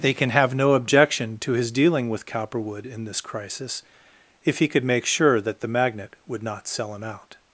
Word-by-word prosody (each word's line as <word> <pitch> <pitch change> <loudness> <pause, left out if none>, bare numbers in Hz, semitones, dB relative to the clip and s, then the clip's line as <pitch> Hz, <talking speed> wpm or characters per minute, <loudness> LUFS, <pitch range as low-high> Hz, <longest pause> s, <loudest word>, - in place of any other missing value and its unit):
They 135 0 +3
can 135 -3 0
have 130 0 +4
no 135 +1 +4
objection 130 -3 +4
to 130 - -4
his 120 -1 0
dealing 135 -1 +3
with 110 -2 -6
Cowperwood 110 -1 -7
in 115 -3 -11
this 100 -4 -4
crisis - - -8 0.6
if - - +1
he 160 - +4
could 145 -2 +1
make 125 -2 +1
sure 145 -9 +4
that 110 0 -6
the 120 - -6
magnate 115 -4 -2
would 110 - -8
not 105 -3 -8
sell 105 -3 -5
him 105 - -13
out. 110 -2 -13
120 Hz, 205 wpm, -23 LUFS, 110-135 Hz, 0.6 s, have